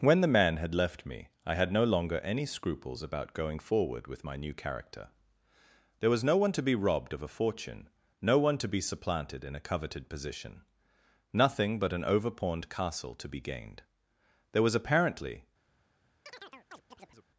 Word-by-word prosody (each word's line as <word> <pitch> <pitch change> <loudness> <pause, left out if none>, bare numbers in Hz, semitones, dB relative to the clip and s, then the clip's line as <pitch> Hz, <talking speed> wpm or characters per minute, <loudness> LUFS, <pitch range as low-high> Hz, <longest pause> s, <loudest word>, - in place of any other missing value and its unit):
When 155 +7 +8
the 170 -9 +5
man 90 -6 +6
had 85 +1 -5
left 90 0 0
me - - -12 0.2
I 80 - -1
had 95 +1 +2
no 110 +3 +4
longer 85 -7 +2
any 130 +9 -2
scruples 65 - -6
about - - -7
going 80 -1 -3
forward - - -1
with - - -12
my 70 - -8
new 75 0 -7
character. - - -9 0.9
There 115 - +4
was 120 0 +3
no 150 +7 +5
one 200 0 +4
to 155 -5 -1
be 130 -2 +3
robbed 100 -5 0
of 75 - -6
a 75 - -8
fortune, 110 -1 -4 0.3
no 120 +8 +6
one 145 -1 +4
to - - -3
be 100 -2 -1
supplanted - - -4
in 70 +1 -9
a - - -11
coveted - - -6
position 75 0 -10 0.7
nothing 115 -3 +4
but 95 -2 0
an 90 -1 -3
overpawned 95 -5 0
castle - - -4
to - - -12
be 70 0 -8
gained. - - -10 0.7
There 110 - +5
was 115 0 +4
apparently 150 +9 +1
100 Hz, 170 wpm, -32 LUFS, 80-125 Hz, 0.9 s, When